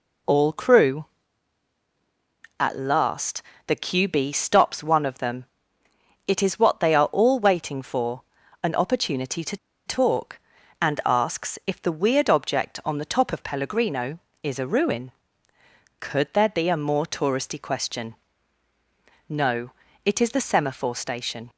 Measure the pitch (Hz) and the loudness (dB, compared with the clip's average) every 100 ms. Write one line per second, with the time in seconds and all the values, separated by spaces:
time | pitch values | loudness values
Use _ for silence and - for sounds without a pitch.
0 | _ _ - 143 151 - - 240 139 143 | _ _ 0 2 2 0 6 6 6 0
1 | 151 _ _ _ _ _ _ _ _ _ | -12 _ _ _ _ _ _ _ _ _
2 | _ _ _ _ - _ 143 - 135 151 | _ _ _ _ -20 _ -4 -2 0 2
3 | 131 - - - - - - 151 - 180 | 2 -2 -8 -10 -16 -20 -4 -4 0 0
4 | 190 156 135 - - 202 - - 156 156 | 0 0 -2 -4 2 4 4 -2 0 0
5 | 143 - 123 127 127 _ _ _ _ _ | 0 -4 -6 -6 -12 _ _ _ _ _
6 | _ _ - 190 196 - 226 - 165 151 | _ _ -2 0 0 4 2 4 4 4
7 | 147 175 233 262 202 175 - 139 - 131 | 4 4 2 4 2 2 -2 -8 -4 -4
8 | 117 127 _ _ _ _ 165 - 185 254 | -4 -6 _ _ _ _ -2 0 0 0
9 | - 135 127 - 160 202 _ _ - - | -2 -4 -4 -6 -6 -10 _ _ -8 0
10 | 247 127 - - _ _ _ _ 160 147 | 2 0 -4 -20 _ _ _ _ -2 0
11 | - 123 135 - - - - - 180 156 | 0 2 0 -4 -10 -10 -10 -4 -4 0
12 | 208 277 285 156 - 139 - - - 147 | 2 2 4 2 2 -4 -4 -6 -6 -6
13 | 147 247 262 - - 139 139 214 226 135 | -2 0 0 -2 -6 -6 -4 -2 -2 -2
14 | 123 165 _ _ 147 131 131 214 330 120 | -4 -8 _ _ -6 -4 -2 0 0 -4
15 | 127 _ _ _ _ _ _ _ _ _ | -8 _ _ _ _ _ _ _ _ _
16 | - 139 151 202 214 175 170 165 147 147 | -4 -2 0 2 2 2 0 0 0 0
17 | 151 - 143 131 - 151 - 131 - - | -2 -2 0 0 -4 -10 -6 -6 -4 -6
18 | 113 113 _ _ _ _ _ _ _ _ | -10 -12 _ _ _ _ _ _ _ _
19 | _ _ _ 147 135 120 123 _ _ _ | _ _ _ -2 0 0 -6 _ _ _
20 | - - 233 277 - 180 143 - 127 120 | -4 0 0 0 0 0 0 -4 -4 -4
21 | - 123 - - 120 | -8 -6 -8 -10 -12